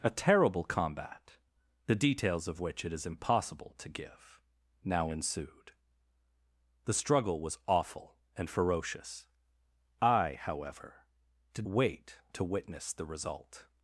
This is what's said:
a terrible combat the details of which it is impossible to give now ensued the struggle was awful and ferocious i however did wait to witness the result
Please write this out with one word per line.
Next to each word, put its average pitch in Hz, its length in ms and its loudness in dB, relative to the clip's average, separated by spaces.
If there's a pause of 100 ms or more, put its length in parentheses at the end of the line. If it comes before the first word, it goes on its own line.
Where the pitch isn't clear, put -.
a 117 60 4
terrible 117 540 4
combat - 720 -4 (480)
the 117 100 4
details 101 520 2
of 82 120 -6
which 85 240 -4
it 85 80 -4
is 80 140 -6
impossible 87 720 -2
to - 100 -14
give - 540 -14 (420)
now 85 280 2
ensued - 640 -6 (1120)
the 113 80 0
struggle 104 460 2
was 80 280 -6
awful - 500 0 (180)
and 87 140 -4
ferocious - 760 -2 (760)
i 98 380 4
however - 680 -8 (480)
did 110 140 -6
wait 98 640 -2
to - 140 -4
witness 92 480 -6
the - 120 -8
result 78 600 -10 (160)